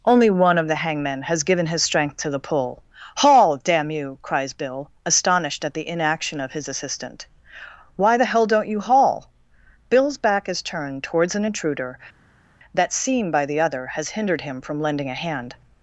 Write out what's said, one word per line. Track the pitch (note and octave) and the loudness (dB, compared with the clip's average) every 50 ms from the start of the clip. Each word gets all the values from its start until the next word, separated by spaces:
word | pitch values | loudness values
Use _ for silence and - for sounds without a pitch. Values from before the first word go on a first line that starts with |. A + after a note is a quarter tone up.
| _ | _
Only | A3+ B3 B3 A#3 A3 | 6 6 8 6 6
one | F#3+ F3+ F#3 F3+ F3 | 6 6 6 6 6
of | E3+ D#3+ | 4 2
the | D#3 D#3 D3 | 0 -2 -2
hangmen | D#3+ E3 D#3 D3 C#3+ C#3+ C#3 C3+ | -2 -4 -2 -2 -4 -4 -6 -6
has | C3+ - E3 E3 - | -4 -4 -2 -2 2
given | - F#3 F3 E3+ | 0 0 0 0
his | D#3+ E3+ D#3+ - | -2 -2 -2 -2
strength | - - E3 D3 D3 - - - | 0 0 0 0 0 -4 -6 -6
to | D#3 | -6
the | C#3 C3+ | -6 -6
pull. | - - E3 C#3+ B2+ B2 - - _ _ _ - - - _ | -4 -2 -2 -2 -2 -2 -8 -12 _ _ _ -20 -20 -14 _
"Haul, | - - C#4+ C#4+ B3+ G#3 E3 C#3+ | 2 6 8 8 8 8 6 2
damn | C3 _ F3+ E3+ D#3+ D3+ D3+ | 0 _ 0 0 2 0 -2
you!" | D#3 D3+ C#3+ C3+ C3+ - - | -4 -6 -6 -8 -10 -14 -6
cries | - E3 C#3+ C3+ C3+ - | -4 -2 -2 -2 -4 -8
Bill, | - D3+ C3 B2+ C#3 D3 - _ _ _ | -8 -10 -8 -8 -10 -12 -14 _ _ _
astonished | F3 - - - G3 F3+ F3+ E3 C#3+ - - - | 0 0 2 4 2 2 2 0 -2 -6 -6 -6
at | D3+ _ | -6 _
the | D#3+ D#3 | -6 -8
inaction | - E3+ E3+ D#3+ D3+ D#3+ D#3+ - - E3 D3 | -6 -4 0 0 0 0 -2 -4 -8 -6 -6
of | C3+ C3 - | -8 -6 -8
his | D#3 C#3+ | -8 -8
assistant. | - C3 - - C3 - - - B2 B2 - - _ _ _ _ - - - - - - - - _ _ | -8 -8 -8 -8 -8 -8 -8 -10 -14 -14 -16 -20 _ _ _ _ -20 -20 -20 -20 -20 -20 -20 -20 _ _
"Why | - F#3+ G#3+ A#3 | 0 2 4 4
the | A#3+ B3+ | 2 0
hell | G3+ G#3 A#3 A3+ | 0 2 2 2
don't | G#3+ A3 G#3+ G#3 | 4 2 0 2
you | - G#3+ G#3 | 0 -4 -6
haul?" | F#3+ F#3+ B3+ C4+ C4 E3+ - - - _ _ _ _ _ _ _ _ - _ _ _ _ | 0 4 4 6 6 4 2 -2 -10 _ _ _ _ _ _ _ _ -20 _ _ _ _
Bill's | A#3 B3+ C4+ D4 C#4 | 2 4 4 2 -2
back | - - G#3+ G3+ G3+ - - | -2 0 0 0 0 -2 -4
is | F3+ - - | -8 -8 -8
turned | - - E3 C#3+ C#3 C3+ C3+ - | -8 -8 -8 -8 -6 -8 -10 -8
towards | - - E3 E3+ F3+ F#3+ | -2 0 0 0 2 0
an | G3+ G#3 | -2 -2
intruder, | A3 G#3 - - D#3 C#3+ C3 C3 B2+ B2+ - - - _ _ _ _ _ _ _ _ _ _ - _ - | -2 -4 -4 -4 -4 -4 -4 -8 -10 -10 -16 -20 -20 _ _ _ _ _ _ _ _ _ _ -20 _ -2
that, | F3+ F3+ - - | -2 -2 0 -2
seen | - - C4 C4 B3 G#3+ E3+ | -4 -2 -2 0 0 0 0
by | D3+ D3 C#3+ | 0 0 0
the | C#3 D3 D3+ | 0 0 0
other, | D#3+ D#3+ C#3+ C3 B2+ | 0 0 -2 -6 -10
has | - - D#3 D#3 - | -8 -8 -8 -8 -6
hindered | - G#3+ G#3+ G3 E3+ C#3 | -6 -4 -2 -2 -2 -2
him | C3+ C#3+ C3 B2+ | -4 -10 -10 -10
from | - - D3+ D3 | -8 -8 -6 -2
lending | D3+ D3+ D3 C#3+ C#3 C3 | -2 -2 -2 -2 -4 -6
a | B2+ | -8
hand. | C3+ D#3 E3+ D3+ C3 A#2+ B2 - _ _ _ _ _ | -8 -6 -6 -6 -6 -8 -12 -16 _ _ _ _ _